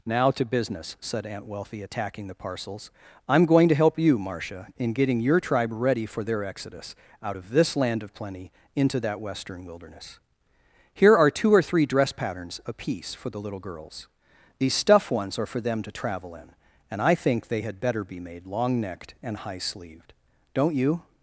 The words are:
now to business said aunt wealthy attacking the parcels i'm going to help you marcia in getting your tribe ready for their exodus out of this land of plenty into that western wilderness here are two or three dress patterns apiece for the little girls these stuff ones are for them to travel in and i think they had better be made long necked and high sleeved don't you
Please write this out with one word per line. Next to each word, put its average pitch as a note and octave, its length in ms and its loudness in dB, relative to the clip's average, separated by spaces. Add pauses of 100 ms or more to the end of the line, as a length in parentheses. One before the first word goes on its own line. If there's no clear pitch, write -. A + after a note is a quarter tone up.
now B2 260 2
to C3 140 -2
business A2 540 -4
said G#2+ 280 -8
aunt G2+ 180 -10
wealthy G2+ 380 -10
attacking G2+ 440 -8
the F#2 80 -12
parcels G2 540 -12 (400)
i'm D3+ 160 8
going E3 240 8
to D#3+ 60 6
help D#3 240 4
you D#3 180 6
marcia F#2+ 600 -10
in A#2 160 -2
getting B2+ 260 2
your C#3 200 2
tribe A#2+ 320 0
ready A#2 360 0
for A2 160 -8
their G#2+ 200 -4
exodus F#2+ 520 -12 (260)
out G2+ 160 -6
of F#2 160 -12
this D#3 240 4
land A#2 300 0
of G2+ 100 -16
plenty F#2 380 -12 (240)
into C3+ 240 2
that G#2 200 -6
western F#2 440 -10
wilderness E2+ 560 -18 (760)
here G#3 220 8
are D3 140 8
two G#3+ 220 4
or F#3+ 100 8
three D#3+ 220 4
dress C3+ 280 2
patterns F2+ 520 -8
apiece - 500 -8
for - 140 -12
the G#2 120 -8
little G2+ 180 -8
girls E2 480 -14 (520)
these C3 160 2
stuff - 360 4
ones G2+ 280 -4
are G#2+ 80 -4
for - 140 -8
them A2+ 220 -4
to G#2+ 80 -10
travel F#2 440 -8
in D#2+ 180 -18 (380)
and G#2+ 120 -6
i E3 140 4
think A#2 320 -2
they G#2+ 140 -4
had G2 180 -10
better A2+ 240 -2
be F2+ 160 -12
made F2 260 -14
long A#2+ 340 -2
necked F2+ 400 -8
and G#2+ 180 -8
high F#2+ 200 -10
sleeved E2+ 540 -12 (400)
don't C#3+ 240 0
you D3 260 2 (200)